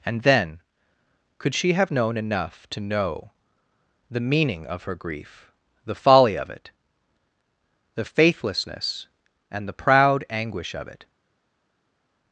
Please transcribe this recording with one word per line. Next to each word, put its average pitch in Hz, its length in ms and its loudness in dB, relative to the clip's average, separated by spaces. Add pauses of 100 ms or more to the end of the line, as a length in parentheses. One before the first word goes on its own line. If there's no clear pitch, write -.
And 117 180 -6
then, 101 360 2 (760)
could 135 160 -4
she 180 200 0
have 185 180 0
known 113 260 -2
enough 104 540 -6
to - 80 -10
know 101 520 -4 (760)
The 117 100 -6
meaning 123 460 0
of 82 180 -8
her 95 120 -6
grief, - 560 -12 (340)
the 107 100 -6
folly 131 420 6
of 67 120 -6
it. - 220 -18 (1200)
The 110 100 -4
faithlessness - 1000 0 (420)
and 101 180 -8
the 98 60 -10
proud 139 560 4
anguish 110 440 -8
of 73 140 -10
it. - 180 -20 (1300)